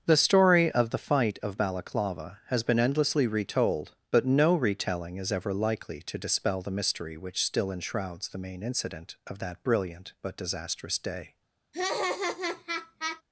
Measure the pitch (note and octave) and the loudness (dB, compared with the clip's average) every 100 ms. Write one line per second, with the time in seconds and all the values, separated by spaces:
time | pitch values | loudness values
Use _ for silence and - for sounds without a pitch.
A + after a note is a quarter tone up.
0 | - D#3 - F#3+ F#3 F3 E3+ B2 A#2 A#2+ | 6 4 6 8 8 6 6 2 2 -2
1 | - C#3+ A2+ - G#2+ G2 G2 F#2 - A#2+ | 2 2 2 0 -6 0 0 0 -4 -2
2 | G2+ E2 D#2+ F#2+ - B2 A2+ A#2 A#2 B2+ | -2 -4 -10 -14 -4 -2 2 2 4 2
3 | D3 D3+ A#2+ G#2+ G2 - A2+ D#2+ D#2 _ | 0 2 2 0 0 2 2 0 -4 _
4 | _ A#2+ C3 C#3 D#3 F3 A#2 G2 - F2 | _ 2 6 4 6 4 2 0 -2 -2
5 | E2+ F#2 F#2+ F#2+ G2+ G2 A2 A2 - D#2 | -4 -6 -2 -2 -2 0 0 -2 -6 -10
6 | - F#2 F#2+ - G#2 F#2+ F#2 G2 G2 - | -8 -8 -4 -2 0 -2 -4 -2 -2 -4
7 | E2 D#2+ F#2 - - A#2+ G2 F2+ - A2 | -8 -8 -8 -4 -2 0 -2 -4 -4 -4
8 | F#2+ F2 - F#2+ F#2 F#2 A2 B2+ - E2+ | -6 -8 -10 -8 -8 -6 -4 -4 -6 -10
9 | E2+ - - G2+ F#2+ F2 B2 A2+ F#2 E2+ | -14 -18 -14 -8 -8 -4 0 2 0 -8
10 | F#2 _ F#2+ - F2+ E2+ E2 - F2 - | -16 _ -10 -6 -6 -6 -8 -10 -6 -6
11 | - F2+ E2 _ _ _ _ D#4+ F#4 G#4+ | -6 -8 -10 _ _ _ _ -6 -4 -2
12 | F#4 F4+ F#4 E4+ F4 F4+ - E4 E4 _ | -2 -2 -4 -4 -6 -8 -8 -8 -8 _
13 | D#4+ E4 _ | -8 -8 _